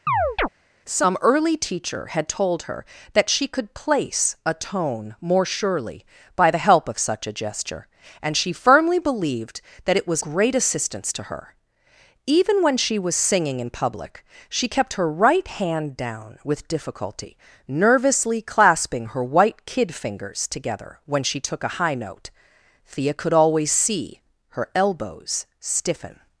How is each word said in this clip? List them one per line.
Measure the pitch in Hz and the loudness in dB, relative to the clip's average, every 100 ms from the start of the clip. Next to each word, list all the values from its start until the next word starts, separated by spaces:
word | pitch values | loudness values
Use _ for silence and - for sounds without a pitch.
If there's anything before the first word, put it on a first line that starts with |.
| - 932 622 453 - _ _ _ | -2 0 0 -2 -6 _ _ _
Some | - - 185 185 | -8 0 0 4
early | 226 285 320 311 | 4 4 2 0
teacher | - 175 - 104 - | -2 -4 -6 -8 -4
had | 160 151 | -4 -4
told | - 190 170 | -2 0 -2
her | - - - - - | -6 -10 -12 -20 0
that | 214 - | 0 2
she | - 269 | -2 -2
could | - 208 | -4 -8
"place" | - - 285 143 - - - | -10 0 0 0 -2 -4 -2
a | 160 | -4
tone | 160 - 196 156 113 107 107 | -4 -6 -4 -2 -4 -8 -10
more | 170 185 | 0 2
surely | 180 - 202 175 110 - _ - - | 2 -2 -2 -2 -4 -12 _ -20 -12
by | - 165 | 4 4
the | 160 | 4
help | 185 170 - | 6 6 4
of | 110 | -6
such | - 107 | -4 -4
a | - | -6
gesture, | 107 107 - - 78 - _ - - | -8 -8 -8 -10 -12 -14 _ -20 -8
and | 151 156 | -4 -2
she | 185 | -4
firmly | 165 247 285 330 359 | 0 6 6 6 0
believed | 339 240 160 120 113 - - - | 0 0 -2 -2 -6 -14 -18 -8
that | - 180 | 0 0
it | - | 0
was | 160 | -4
great | 156 160 226 254 | -2 2 2 2
assistance | - 156 - 101 - | 0 -2 -4 -6 -8
to | - | -8
her. | - - - _ _ _ _ _ _ _ - | -8 -12 -12 _ _ _ _ _ _ _ 2
(Even | 311 381 415 | 2 4 4
when | 320 254 | 4 2
she | - 214 | 0 -2
was | 175 | 0
singing | 151 - 190 151 127 | 0 2 2 0 -4
in | 120 | -6
public, | - 127 98 73 - _ - - | -4 -4 -4 -14 -16 _ -20 -10
she | - 247 | -4 -2
kept | - 254 | 0 0
her | - 165 | 0 -2
right | 156 226 370 - | 4 4 4 -2
hand | - 180 160 151 131 | -4 -2 -2 -4 -6
down | 123 110 110 - | -8 -8 -14 -12
with | 143 147 - | -4 -4 -4
difficulty, | 156 - - 101 - 104 _ - - - | -6 -6 -8 -8 -8 -18 _ -20 -20 -6
nervously | 139 208 254 269 262 233 233 | 2 4 6 4 2 0 -4
clasping | - - 202 160 - 127 113 | -2 6 6 6 -2 -6 -6
her | 135 | -6
white | 123 151 214 - - | 0 4 4 0 -6
kid | - 208 | -2 -2
fingers | - 117 98 98 - - | -2 -8 -8 -10 -8 -8
together | 147 127 101 - - - | -6 -6 -8 -10 -18 -4
when | 143 | -2
she | 131 139 | -2 -4
took | - 156 | -6 -6
a | 120 - | -6 -2
high | 170 | -2
note. | 131 101 95 - _ _ _ _ _ | -2 -6 -12 -18 _ _ _ _ _
Thea | _ - 135 | _ -2 -2
could | 147 170 | -2 2
always | 160 156 156 151 | 6 6 4 0
see | - - 196 107 - _ _ _ | 0 0 -2 -6 -14 _ _ _
her | - 113 | -8 -2
elbows | 180 202 165 104 80 - - - _ | 2 0 0 -8 -10 -8 -8 -8 _
stiffen.) | - - - 160 - - _ _ | -4 -2 -2 -4 -8 -18 _ _